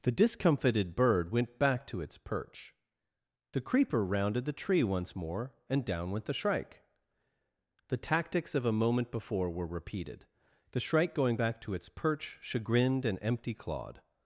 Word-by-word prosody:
The 125 Hz, -, +3 dB
discomfited 135 Hz, -, +4 dB
bird 110 Hz, -9 st, +4 dB
went 120 Hz, +1 st, 0 dB
back 140 Hz, -2 st, +3 dB
to 90 Hz, -, -6 dB
its 75 Hz, -, -9 dB
perch. -, -, -8 dB, 0.8 s
The 135 Hz, -, 0 dB
creeper 250 Hz, -, +3 dB
rounded 100 Hz, +5 st, 0 dB
the 150 Hz, -, -2 dB
tree 180 Hz, +5 st, +2 dB
once 95 Hz, -4 st, -1 dB
more 95 Hz, +9 st, -5 dB, 0.2 s
and 135 Hz, -1 st, +1 dB
down 90 Hz, -2 st, -3 dB
went 105 Hz, +2 st, -4 dB
the -, -, -2 dB
shrike. -, -, -1 dB, 1.1 s
The -, -, 0 dB
tactics 165 Hz, 0 st, 0 dB
of 135 Hz, -4 st, +1 dB
a 115 Hz, -, +4 dB
moment 120 Hz, +2 st, +2 dB
before 100 Hz, -5 st, -2 dB
were 85 Hz, 0 st, -4 dB
repeated, 85 Hz, 0 st, -8 dB, 0.5 s
the -, -, -1 dB
shrike 160 Hz, +7 st, +2 dB
going 130 Hz, -5 st, +3 dB
back 115 Hz, -1 st, 0 dB
to 105 Hz, -5 st, -5 dB
its 90 Hz, -, -8 dB
perch 155 Hz, -1 st, -2 dB
chagrined 125 Hz, +3 st, +2 dB
and 100 Hz, -5 st, 0 dB
empty 120 Hz, +2 st, -1 dB
clawed. -, -, -8 dB
120 Hz, 165 wpm, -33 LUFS, 100-135 Hz, 1.1 s, discomfited